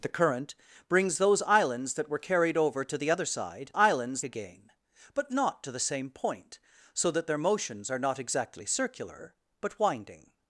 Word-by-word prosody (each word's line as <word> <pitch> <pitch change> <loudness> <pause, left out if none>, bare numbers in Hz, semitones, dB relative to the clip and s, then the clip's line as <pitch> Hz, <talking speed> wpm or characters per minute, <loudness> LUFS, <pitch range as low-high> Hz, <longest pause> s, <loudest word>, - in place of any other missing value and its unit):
The - - -5
current 145 -5 0 0.3
brings 185 0 +4
those 200 +1 +5
islands 135 - +3
that 155 +2 -4
were 150 0 -2
carried 170 -3 +2
over 150 -4 +2
to 135 +2 -5
the 145 +2 0
other 170 0 +2
side 135 -1 -5
islands 135 - +3
again; 100 -5 -11 0.4
but 285 -1 -2
not 265 +1 0
to 135 - -8
the 125 - -9
same 135 0 -1
point, - - -6 0.3
so 175 - +2
that 165 0 -1
their 150 -2 -1
motions 150 - -1
are 130 0 -2
not 135 0 -1
exactly 125 -3 -4
circular, - - -3 0.3
but - - -6
winding. - - -2
150 Hz, 175 wpm, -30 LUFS, 130-180 Hz, 0.4 s, those